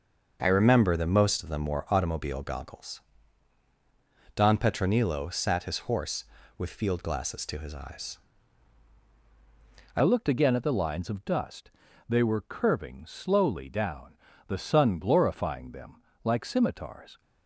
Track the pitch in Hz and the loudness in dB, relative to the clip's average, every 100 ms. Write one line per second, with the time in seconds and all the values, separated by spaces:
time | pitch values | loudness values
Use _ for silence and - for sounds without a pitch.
0 | _ _ _ _ 92 95 113 127 95 82 | _ _ _ _ 2 6 8 8 6 2
1 | 82 101 104 - 80 73 76 73 - 98 | 4 4 4 2 -4 -4 -2 -4 2 2
2 | 85 80 71 67 69 65 - - - - | 2 -2 -4 -6 -6 -8 -8 -16 -16 -16
3 | _ _ _ _ _ _ _ _ _ _ | _ _ _ _ _ _ _ _ _ _
4 | _ _ - - 104 107 117 - 95 110 | _ _ -12 2 4 4 2 0 0 2
5 | 104 73 76 - - 87 - - - 110 | 2 -2 -4 -4 -2 -2 -2 -8 -4 -4
6 | - - - - - - 92 - 104 90 | -4 -10 -12 -20 -20 -8 -8 -4 -2 -2
7 | - 69 - - - 73 76 73 67 - | -4 -4 -6 -10 -10 -8 -8 -10 -14 -14
8 | - - _ _ _ _ _ _ _ _ | -14 -14 _ _ _ _ _ _ _ _
9 | _ _ _ _ - _ - - - - | _ _ _ _ -20 _ -20 -20 -8 0
10 | 143 233 - 127 143 123 151 113 80 80 | 2 2 0 2 2 2 0 -2 -2 -4
11 | 92 101 - 165 - - - _ _ - | -6 -8 -4 -4 -4 -14 -20 _ _ -20
12 | - 120 117 107 - - 233 123 71 64 | -2 0 2 0 -4 -2 0 0 -4 -14
13 | 80 - - 202 180 80 67 104 101 67 | -18 -12 0 2 2 -2 -6 -4 -4 -6
14 | 64 _ _ - _ 95 - 156 131 87 | -16 _ _ -20 _ -8 2 4 4 0
15 | 92 165 123 - 85 65 64 65 69 - | 2 2 2 0 -6 -6 -12 -14 -16 -20
16 | _ _ 117 117 - 247 208 - 71 - | _ _ -2 -2 -2 0 0 -2 -12 -14
17 | - - _ _ | -20 -20 _ _